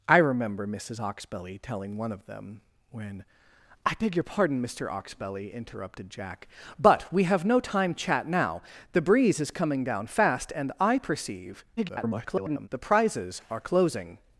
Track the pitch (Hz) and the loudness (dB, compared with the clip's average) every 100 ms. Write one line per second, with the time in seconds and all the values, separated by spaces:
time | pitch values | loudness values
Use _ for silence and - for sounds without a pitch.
0 | - 170 151 123 113 101 101 101 - 113 | 8 8 8 2 0 -2 -4 -6 -6 -6
1 | 104 98 - 101 90 98 - 104 101 104 | -6 -6 -10 -10 -10 -12 -8 -6 -6 -6
2 | 113 101 101 104 101 107 _ _ _ 117 | -6 -8 -12 -14 -14 -18 _ _ _ -12
3 | 104 98 - _ _ _ _ _ - - | -10 -12 -16 _ _ _ _ _ -6 -2
4 | 220 175 165 - 175 135 120 - 127 98 | 0 0 -2 0 2 2 -4 -6 -6 -6
5 | - - 98 98 101 120 117 104 95 - | -8 -10 -8 -8 -10 -12 -12 -10 -12 -12
6 | 95 - 95 90 - - - - 202 165 | -14 -12 -12 -12 -18 -20 -20 4 6 6
7 | - 180 180 196 190 247 - 196 185 160 | 2 0 2 2 4 2 2 -2 0 -2
8 | - 135 - 175 117 85 - - - 180 | -2 -2 0 0 0 -4 -12 -20 -2 0
9 | 143 240 240 151 143 - 160 139 127 104 | 4 6 6 4 -2 -2 0 0 -2 -4
10 | 113 - 202 123 - 160 139 - 202 262 | -2 2 4 2 -4 -6 -6 0 2 2
11 | - 156 - 95 92 98 _ - 190 - | 0 -4 -4 -8 -10 -14 _ -6 -4 -2
12 | 113 107 - 185 160 143 101 131 - 208 | -2 -4 -2 -2 -2 -4 -4 -10 2 4
13 | 226 123 90 - - 113 - 180 175 120 | 4 0 -8 -10 -8 -10 0 4 4 0
14 | 85 90 _ | -8 -16 _